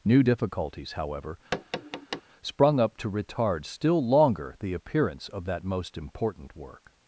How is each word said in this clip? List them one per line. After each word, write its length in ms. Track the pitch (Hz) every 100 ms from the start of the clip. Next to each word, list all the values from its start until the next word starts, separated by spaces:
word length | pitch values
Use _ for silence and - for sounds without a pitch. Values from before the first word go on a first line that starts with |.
New 200 | 98 131
difficulties, 720 | 123 123 104 - 76 - 69
however, 460 | - 76 73 76 - _ - - - - - - - _ _
sprung 380 | - - 143 143
up 180 | 110 -
to 140 | 110
retard 540 | 101 101 - 110 82
still 400 | 73 - 151 170
longer 500 | 117 139 147 95 67 -
the 120 | 98
appearance 540 | 87 - 156 113 71 -
of 160 | 101
that 200 | 90 87
most 320 | 92 92 90 -
important 580 | 76 - 110 90 69
work. 380 | 82 65 - - _